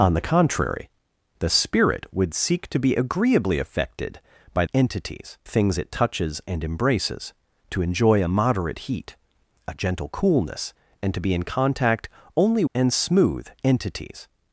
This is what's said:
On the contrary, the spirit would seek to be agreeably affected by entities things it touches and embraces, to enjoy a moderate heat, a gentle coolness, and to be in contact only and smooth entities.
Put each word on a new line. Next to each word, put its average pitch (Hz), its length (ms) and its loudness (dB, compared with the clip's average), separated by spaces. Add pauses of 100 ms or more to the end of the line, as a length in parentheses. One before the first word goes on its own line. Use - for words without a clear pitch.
On 92 140 4
the 82 40 2
contrary, - 680 0 (480)
the 87 100 -2
spirit - 640 0
would 90 220 0
seek - 360 -2
to 143 100 -2
be 127 160 2
agreeably 127 640 2
affected - 600 -6 (320)
by 87 240 2
entities - 680 -2
things 101 340 2
it - 140 -6
touches 82 520 -2
and 82 200 -4
embraces, 85 680 -2 (380)
to 92 120 -2
enjoy 104 380 4
a 90 60 2
moderate 95 540 0
heat, - 340 -8 (540)
a 71 60 -10
gentle 87 340 -4
coolness, - 680 0 (260)
and 98 140 -2
to 92 60 -4
be 92 140 0
in 87 100 0
contact 131 640 0 (280)
only 220 360 4
and 127 200 2
smooth 104 560 0 (160)
entities. - 640 -2 (240)